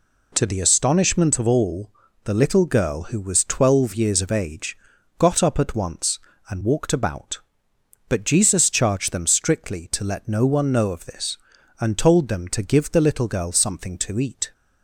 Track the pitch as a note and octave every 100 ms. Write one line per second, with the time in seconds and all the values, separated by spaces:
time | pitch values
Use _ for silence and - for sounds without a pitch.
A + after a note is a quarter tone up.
0 | _ _ _ - A2 F#2+ E2+ - B2+ F3
1 | F3 - D#3+ - A#2 B2 G2 E2+ G#2+ _
2 | _ _ - G#2 C#3 G3 F3 A#2+ E2+ D2
3 | E2 A2 F#2+ F2+ - - C3 C#3 B2 G2+
4 | A2 F#2+ F#2 G#2+ E2 D#2+ - - _ _
5 | _ _ E3+ - E3 - C#3 A2 F2+ D#2
6 | - - _ _ - F#2 G2 D3+ - C#3+
7 | G#2 C#2+ - - _ _ _ _ _ _
8 | _ A2+ G2 D#3 - F2+ - - A2+ G2
9 | - F#2 E2+ - - D#3 - F#2 E2+ -
10 | G2 G2 - G#2+ C3 C#3+ C#3+ B2 G#2 E2+
11 | - - - - _ _ _ _ A2+ G#2
12 | D#3+ F3 C3 G2 F2+ - G2 C#3 - E3+
13 | D3+ - A#2 G2 F2 - A#2+ F2 G2 F2
14 | - G#2 C3+ - - _ _ _